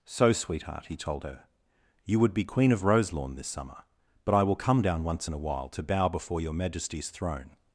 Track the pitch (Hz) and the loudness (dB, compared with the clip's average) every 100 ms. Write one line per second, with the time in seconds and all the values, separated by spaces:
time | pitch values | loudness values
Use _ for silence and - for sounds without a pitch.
0 | - - 120 110 - 78 - 76 - 82 | -14 4 4 4 -2 -6 -6 -12 -10 -8
1 | - 73 71 65 _ _ _ _ _ _ | -6 -6 -8 -12 _ _ _ _ _ _
2 | - 110 113 98 101 - 131 110 95 110 | -2 4 4 2 -2 2 4 4 4 4
3 | 101 80 67 67 - - 65 - _ _ | 2 -4 -6 -10 -10 -10 -10 -14 _ _
4 | _ _ - 101 98 95 - 131 98 82 | _ _ 2 2 4 2 4 4 4 0
5 | 82 82 - 73 76 69 65 - 80 98 | -2 -4 -4 -6 -4 -4 -6 -10 -2 2
6 | 92 90 - 85 80 80 92 85 - 80 | 2 0 -4 -4 -2 -2 -4 -4 -8 -8
7 | - - 90 69 65 _ _ | -10 -6 -6 -6 -10 _ _